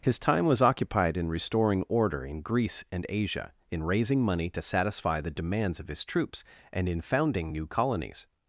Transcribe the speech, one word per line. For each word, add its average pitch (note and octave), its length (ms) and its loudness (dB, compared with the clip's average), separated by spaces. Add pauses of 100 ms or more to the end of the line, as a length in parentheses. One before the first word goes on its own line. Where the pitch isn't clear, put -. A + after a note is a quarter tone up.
His B2+ 160 2
time D#3+ 300 2
was C3 160 4
occupied G#2 520 2
in F2 140 0
restoring G2 580 2
order G#2+ 380 2
in D2+ 160 -8
Greece A2+ 500 -2
and F2+ 160 -4
Asia, - 440 -4 (180)
in D#2+ 140 -4
raising A2+ 400 2
money F2 260 0
to - 120 -4
satisfy F2+ 600 0
the D#2 80 -4
demands F2 500 -2
of D#2+ 100 -12
his - 140 -6
troops, - 400 -4 (300)
and F2+ 160 -2
in E2+ 120 -2
founding A#2+ 520 0
new D#2 160 -4
colonies. G2+ 580 -4 (220)